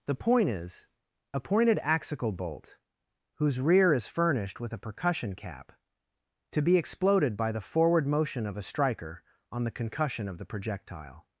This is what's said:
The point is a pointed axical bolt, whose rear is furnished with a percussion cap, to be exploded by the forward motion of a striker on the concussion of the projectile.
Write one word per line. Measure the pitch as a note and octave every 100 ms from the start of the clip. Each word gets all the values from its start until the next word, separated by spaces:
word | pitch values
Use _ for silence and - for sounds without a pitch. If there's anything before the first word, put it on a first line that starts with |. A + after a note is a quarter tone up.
| -
The |
point | C3+ - B3 E3+
is | F#2+ F2+ - - _ _ _ _
a | C3+
pointed | - G#3 A#3 G#3+
axical | D3 D#3+ - C#3+ A#2
bolt, | F#2 F2 D2 - - _ _ _ _ _
whose | _ D3+ B2+
rear | C#3 F#3 F#3
is | C3+ -
furnished | - E3+ C3+ G2 -
with | A#2
a | A2
percussion | A2+ - F3 E3+ G#2
cap, | F#2 F#2 C2+ - _ _ _ _ _ _ _ _
to | D3+
be | D3 F3+
exploded | - - F#3+ G3 C#3 G#2
by | A2+
the | G#2+
forward | - D#3+ E3 E3+ C#3
motion | D3 D#3 B2+ G#2+
of | G2+
a | -
striker | - C#3 A#2 D#2+ E2 _ _ _
on | A#2+
the | A#2
concussion | - A2+ - D3+ - G2+
of | F2
the |
projectile. | G2 G#2+ G#2+ G2 - E2 C#2+ C#2+ _ _